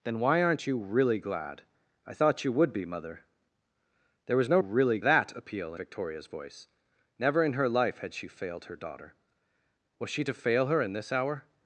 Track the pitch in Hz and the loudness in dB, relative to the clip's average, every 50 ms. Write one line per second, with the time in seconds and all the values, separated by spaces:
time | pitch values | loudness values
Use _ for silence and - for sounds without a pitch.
0 | _ 120 113 113 117 131 156 170 175 170 165 139 - 139 135 120 101 95 104 127 | _ -4 -2 2 2 4 4 4 4 2 2 0 0 -2 -2 -2 -2 0 4 4
1 | 135 123 113 101 90 98 95 82 76 71 69 - _ _ _ _ _ _ _ _ | 4 4 2 0 -2 -4 -4 -4 -4 -8 -10 -12 _ _ _ _ _ _ _ _
2 | _ - 95 - 151 151 135 - - 139 113 131 170 143 104 104 90 85 87 85 | _ -16 -2 2 4 4 4 2 -2 0 2 2 2 2 2 -6 -6 -4 -6 -8
3 | 80 82 82 - _ _ _ _ _ _ _ _ _ _ _ _ _ _ _ _ | -8 -10 -12 -14 _ _ _ _ _ _ _ _ _ _ _ _ _ _ _ _
4 | _ _ _ _ _ - 123 131 123 113 170 190 101 95 104 123 135 123 113 101 | _ _ _ _ _ 0 2 2 4 4 4 2 2 2 2 2 4 4 2 2
5 | 98 135 156 147 110 - - 120 - - 110 98 87 80 82 90 90 _ - - | 4 4 4 4 2 -2 -10 -16 -12 -8 -6 -6 -6 -6 -8 -10 -12 _ -8 -8
6 | 95 82 78 78 73 - - 78 71 69 - - - _ _ _ _ _ _ _ | -6 -6 -6 -10 -12 -12 -12 -12 -12 -12 -16 -20 -20 _ _ _ _ _ _ _
7 | _ _ _ - 120 139 143 165 160 151 123 135 139 123 117 123 123 104 - - | _ _ _ -2 0 2 2 2 2 2 2 0 0 2 2 2 2 2 -2 -6
8 | - 90 - - - 90 - - 101 90 85 85 - - 87 76 - 80 69 - | -12 -10 -10 -12 -14 -14 -12 -10 -8 -8 -8 -10 -10 -14 -14 -10 -10 -12 -12 -12
9 | 71 80 _ _ _ _ _ _ _ _ _ _ _ _ _ _ _ _ _ _ | -16 -20 _ _ _ _ _ _ _ _ _ _ _ _ _ _ _ _ _ _
10 | 120 110 - - 147 139 123 - - 120 113 127 131 131 160 156 123 98 95 110 | -8 -6 -4 -4 -4 -4 -6 -2 0 2 4 4 4 2 2 2 0 0 -4 -6
11 | - - 135 131 131 139 151 139 - _ _ _ _ | -6 -4 -2 -2 -2 -2 -4 -6 -10 _ _ _ _